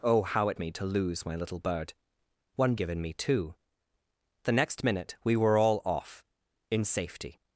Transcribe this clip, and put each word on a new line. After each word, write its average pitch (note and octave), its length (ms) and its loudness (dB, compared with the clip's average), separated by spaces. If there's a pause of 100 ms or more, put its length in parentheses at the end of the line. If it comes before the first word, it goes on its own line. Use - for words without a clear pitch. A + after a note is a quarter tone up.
Oh, A#2 200 4
how G#2 260 2
it F#2 100 -4
me E2 140 -4
to - 120 -6
lose F#2+ 420 0
my E2 100 -4
little F2 240 -6
bird, E2 340 -4 (600)
one B2+ 200 2
Given E2+ 260 -2
me, E2 120 -6
too! F#2 420 -2 (880)
The A#2+ 80 0
next C3 300 0
minute G#2 400 -2
we A#2 140 2
were G#2+ 200 4
all A2 280 4
off, - 400 -4 (460)
in G#2+ 140 2
safety. - 560 -8 (140)